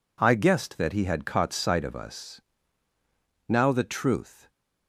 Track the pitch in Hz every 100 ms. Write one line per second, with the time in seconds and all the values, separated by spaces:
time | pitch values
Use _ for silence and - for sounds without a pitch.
0 | _ - 110 117 170 175 - - 80 101
1 | 92 82 - 101 82 - - 87 69 62
2 | 53 - - - _ _ _ _ _ _
3 | _ _ _ _ - 117 135 127 101 -
4 | 139 87 - - _ _ _ _